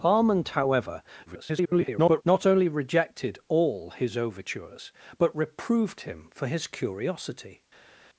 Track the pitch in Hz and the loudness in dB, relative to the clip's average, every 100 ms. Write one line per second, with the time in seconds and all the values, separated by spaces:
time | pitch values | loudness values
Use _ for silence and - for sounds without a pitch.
0 | 170 214 226 196 - 151 135 131 95 85 | 6 4 4 2 0 0 2 2 0 -12
1 | - - - 90 - 156 180 175 - 113 | -14 -20 -16 -16 -6 -2 2 2 0 2
2 | 165 160 170 185 196 190 180 151 127 165 | 4 4 4 4 4 4 2 0 0 0
3 | 160 - 120 95 _ 165 165 101 85 - | 0 -4 -6 -6 _ 2 2 -2 -10 -4
4 | 123 110 117 98 - 107 85 - - _ | -4 -2 -4 -6 -10 -10 -12 -18 -20 _
5 | - - 165 151 156 - - 233 214 - | -20 0 0 2 -4 -6 -2 0 0 -6
6 | 95 82 85 - 127 160 - - 117 95 | -14 -14 -18 -8 -4 -4 -6 -6 -6 -4
7 | 135 175 - 117 101 90 _ - - - | -6 -6 -10 -12 -16 -20 _ -20 -20 -20
8 | - | -20